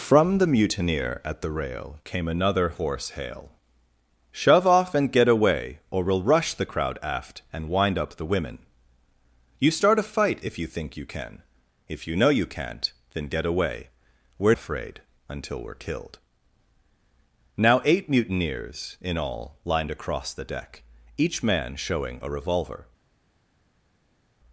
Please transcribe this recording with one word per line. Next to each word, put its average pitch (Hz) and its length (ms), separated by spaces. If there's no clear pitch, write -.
From 175 300
the 185 80
mutineer 87 760
at 78 180
the 80 100
rail 67 520
came 87 240
another 90 420
hoarse 73 420
hail: - 400
"Shove 175 360
off 180 260
and 143 180
get 120 180
away, 82 500
or 95 140
we'll 95 200
rush 151 300
the 98 120
crowd 69 380
aft 67 400
and 80 160
wind 95 280
up 76 180
the 80 100
women! 80 320
You 143 120
start 208 280
a 196 40
fight 202 380
if 92 160
you 85 80
think 76 320
you 71 80
can. 58 380
If 78 200
you 80 80
know 113 140
you 110 180
can't, 58 440
then 76 140
get 80 180
away. 85 460
We're 110 180
afraid 67 500
until 69 320
we're 55 240
killed." 65 320
Now, 117 300
eight 175 240
mutineers, 87 880
in 87 160
all, 64 480
lined 80 280
across - 420
the 71 100
deck, - 380
each 160 260
man 71 320
showing 69 480
a 71 80
revolver. 80 560